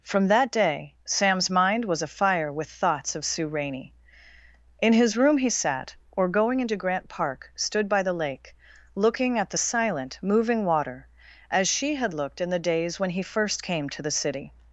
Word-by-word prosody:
From 195 -1 +1
that 240 +5 +5
day 160 -10 0
Sam's 190 -2 +3
mind 190 +6 +3
was 165 -5 -1
afire 165 -1 0
with 155 +1 -6
thoughts 145 0 -1
of 160 - -8
Sue 165 +3 -1
Rainey. 140 - -6 0.9
In 225 - +6
his 230 -1 +5
room 285 +5 +5
he 255 -3 +1
sat, 135 -10 -1 0.2
or 190 -1 +1
going 220 +7 +2
into 235 -4 -1
Grant 185 -1 -3
Park 150 -7 -5
stood 210 0 0
by 205 -1 +3
the 190 -1 -1
lake, 150 - -6 0.4
looking 235 +4 +1
at 200 -4 -1
the 170 - 0
silent, 200 - 0
moving 220 +2 +2
water 140 -6 -1 0.4
as 190 0 +3
she 285 - +1
had 235 - -2
looked 145 +1 -6
in 180 -1 -3
the 180 0 0
days 170 0 -1
when 195 -1 -1
he 190 +2 -3
first 210 +1 -1
came 160 -6 -4
to - - -9
the 150 - -4
city. 140 - -2
185 Hz, 185 wpm, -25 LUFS, 155-215 Hz, 0.9 s, In